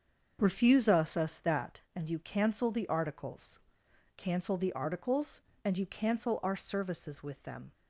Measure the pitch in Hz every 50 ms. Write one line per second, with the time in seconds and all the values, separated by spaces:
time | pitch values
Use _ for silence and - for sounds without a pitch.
0 | _ _ _ _ _ _ _ - 220 190 - - 240 233 269 269 220 220 190 165
1 | 156 - - 170 160 151 - - _ 170 156 135 117 - - - _ _ _ 180
2 | 160 156 165 160 _ - - 202 208 226 208 - 247 233 202 233 208 - - 160
3 | 165 151 - - - 123 - - - - - - _ _ _ _ _ _ _ _
4 | _ _ _ - - 185 175 180 - - 196 175 185 185 - 127 131 156 170 175
5 | - 247 254 285 294 - - - _ _ _ _ _ 208 190 180 196 - - -
6 | 214 220 240 226 - 240 220 - - 190 190 - - - - 196 196 185 170 -
7 | - 156 143 - - 143 139 _ - 139 127 123 127 131 - _ _